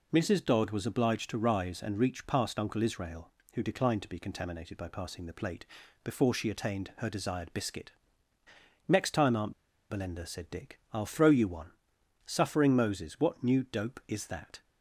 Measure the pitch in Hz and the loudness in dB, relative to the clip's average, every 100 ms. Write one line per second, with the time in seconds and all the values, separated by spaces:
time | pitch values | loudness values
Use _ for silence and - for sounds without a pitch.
0 | _ 160 160 190 - 113 104 107 104 - | _ 2 4 2 4 4 4 0 -2 2
1 | 117 110 - 117 113 104 90 90 107 101 | 2 0 -2 0 2 2 0 -6 -6 2
2 | 127 123 - 139 107 - 107 107 113 - | 0 0 -2 0 0 -2 -2 0 0 -2
3 | 85 82 - _ _ - 110 - 127 107 | -8 -10 -14 _ _ -6 -4 0 0 0
4 | - 85 101 - 90 82 80 - 85 - | -4 -8 -8 -6 -6 -6 -10 -12 -10 -8
5 | 90 - 85 - 101 82 - - - _ | -10 -10 -12 -6 -6 -6 -14 -20 -20 _
6 | - - 131 117 113 98 110 98 92 - | -12 2 2 2 -4 -4 -4 -4 -8 -6
7 | 113 98 95 90 85 104 - - - _ | -6 -4 -4 -6 -6 -6 -6 -10 -14 _
8 | _ _ _ _ _ - _ _ - 185 | _ _ _ _ _ -20 _ _ 2 2
9 | - - 143 113 107 - _ _ _ 104 | 4 2 4 4 -2 -8 _ _ _ -6
10 | 92 85 82 - 85 87 - - _ 110 | -6 -6 -8 -10 -8 -10 -12 -20 _ -6
11 | 104 - 156 139 104 82 78 _ _ _ | -6 6 6 8 4 0 -12 _ _ _
12 | _ _ - - 165 156 143 127 110 95 | _ _ -8 0 2 4 6 6 4 0
13 | 82 - 151 - 123 131 127 113 113 - | -8 0 0 2 2 2 0 -4 -4 -8
14 | - 104 - 85 - - _ _ | -8 -8 -6 -10 -10 -20 _ _